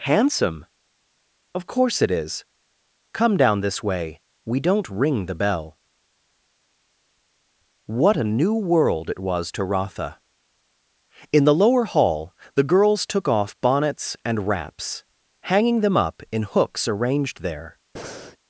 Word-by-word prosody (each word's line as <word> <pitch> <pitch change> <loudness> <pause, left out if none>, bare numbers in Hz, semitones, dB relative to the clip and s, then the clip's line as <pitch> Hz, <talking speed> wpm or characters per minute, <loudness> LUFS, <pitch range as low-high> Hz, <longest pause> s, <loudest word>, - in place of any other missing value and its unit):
Handsome! 210 - +2 0.9
of 180 -1 -7
course 255 -1 +1
it - - +4
is. - - -3 0.7
Come 225 -3 +2
down 105 - +4
this 100 -1 -3
way; 90 -6 -4 0.3
we 120 +4 -1
don't 185 +2 +1
ring 110 - -1
the 95 - -5
bell." 85 -5 -3 2.1
What 145 - +3
a - - 0
new 130 - +1
world 170 - +1
it - - -7
was 90 -2 -3
to 100 - -4
Rotha! 95 0 -4 1.1
In 150 -1 +6
the 150 +1 +7
lower 235 - +5
hall 95 - +1 0.2
the 140 - +5
girls 200 +7 +4
took 200 -2 -2
off 105 -1 0
bonnets 140 +3 0
and 110 -4 -2
wraps, 95 -8 -4 0.4
hanging 225 +5 +2
them 205 -3 +2
up - - 0
in 110 -1 -2
hooks 105 - 0
arranged 130 +6 -2
there. 80 -6 -8
125 Hz, 130 wpm, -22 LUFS, -, 2.1 s, the